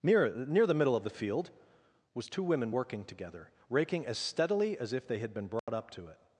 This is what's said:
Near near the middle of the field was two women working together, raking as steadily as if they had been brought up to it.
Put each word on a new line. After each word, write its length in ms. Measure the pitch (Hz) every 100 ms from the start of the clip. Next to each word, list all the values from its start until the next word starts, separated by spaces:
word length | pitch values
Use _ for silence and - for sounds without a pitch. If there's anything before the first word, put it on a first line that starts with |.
Near 300 | 175 214 123
near 320 | 92 131 175
the 80 | 220
middle 220 | 151 139
of 80 | 117
the 60 | 104
field 420 | - 104 120 175 - - _ _ _ _
was 140 | 123 -
two 160 | -
women 300 | 180 151 113
working 340 | 123 123 107
together, 460 | 98 92 87 85 80 _ _
raking 380 | 127 160 175 127
as 120 | 113
steadily 600 | - - 165 202 214 208
as 140 | 110
if 160 | 127 -
they 100 | 107
had 160 | 110
been 140 | 107 98
brought 260 | 110 -
up 160 | 113 -
to 160 | - 85
it. 100 | 80 _